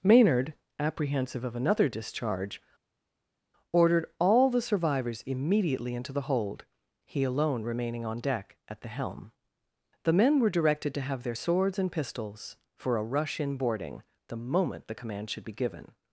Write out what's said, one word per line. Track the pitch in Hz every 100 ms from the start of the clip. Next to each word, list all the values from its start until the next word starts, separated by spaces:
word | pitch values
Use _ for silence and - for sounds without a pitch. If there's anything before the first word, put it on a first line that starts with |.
Maynard, | 185 240 202 127 143 - _ -
apprehensive | 151 - 143 143 127 120
of | 120
another | 120 135 214 156
discharge, | 107 110 - 117 95 101 - _ _ _ _ _ _ _ _ _ _ _
ordered | 175 170 170 - _
all | 180 233 262
the | 240
survivors | - 190 165 139 120 113
immediately | - 127 147 214 180 131 120 120
into | 123
the | 135
hold, | 135 127 101 - - _ _ _
he | _ 143
alone | 131 127 156 123
remaining | 110 120 120 117 113
on | 113
deck, | 135 113 - - _
at | 110
the | 98
helm. | 120 113 - 107 _ _ _ _ _ _ _
The | -
men | 175 254 294
were | 226
directed | 170 156 147 151
to | 139
have | 135 131
their | 123
swords | 117 - 175 190 190
and | 185
pistols | - 139 - 107 107 - - _ _
for | 127 117
a |
rush | 110 139 156 -
in | 143 135
boarding, | 127 107 80 58 - _ _
the | 113
moment | 120 170 156 85 -
the |
command | 110 113 101 107
should | -
be | 107
given. | 104 101 90 - _ _